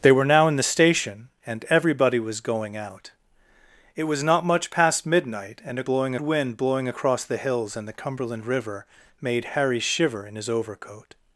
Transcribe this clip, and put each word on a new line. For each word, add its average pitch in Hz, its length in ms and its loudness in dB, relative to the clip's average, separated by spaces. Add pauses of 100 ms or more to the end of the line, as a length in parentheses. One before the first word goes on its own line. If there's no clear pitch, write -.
They 139 100 10
were 135 140 6
now 156 220 6
in 156 80 2
the 135 80 0
station 123 640 2 (160)
and 113 240 -8
everybody 135 500 4
was 110 220 -6
going 110 340 -4
out. 101 360 -12 (840)
It 156 100 -2
was 147 180 0
not 160 220 2
much 175 260 -2
past 165 340 2
midnight, 113 600 -2
and 123 120 -8
a 131 60 -6
blowing 131 360 0
wind 147 360 -2
blowing 131 320 0
across 127 360 -2
the 120 120 -4
hills 117 400 -4
and 107 100 -10
the 110 60 -12
Cumberland 117 540 -8
River 110 380 -4 (360)
made 120 240 -2 (120)
Harry 135 220 2
shiver 113 480 -2
in 104 80 -16
his 107 140 -8
overcoat. 107 680 -6 (200)